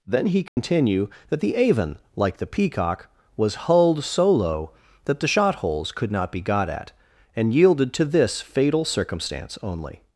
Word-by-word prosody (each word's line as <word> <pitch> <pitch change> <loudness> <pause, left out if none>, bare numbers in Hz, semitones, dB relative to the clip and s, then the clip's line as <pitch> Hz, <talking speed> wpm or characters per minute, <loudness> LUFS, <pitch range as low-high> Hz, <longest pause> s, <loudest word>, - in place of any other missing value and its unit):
Then - - +1
he 195 -1 +1
continue 125 - 0 0.2
that 155 - -2
the - - -1
Avon, 245 +1 +2 0.2
like - - -1
the - - -6
Peacock, 105 - -2 0.3
"was 105 -2 0
hulled 170 -2 +4
so 180 +7 +3
low 80 - 0 0.3
that 140 +1 -1
the 155 - -1
shot 200 +4 +3
holes 75 0 -4
could - - -5
not 95 -3 -3
be 90 - -7
got 100 0 -1
at, - - -9 0.4
and 110 0 0
yielded 150 -5 +5
to 165 - +1
this 155 +3 +2
fatal 145 +4 +1
circumstance - - -4
only." 80 -6 -9
140 Hz, 170 wpm, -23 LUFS, -, 0.4 s, yielded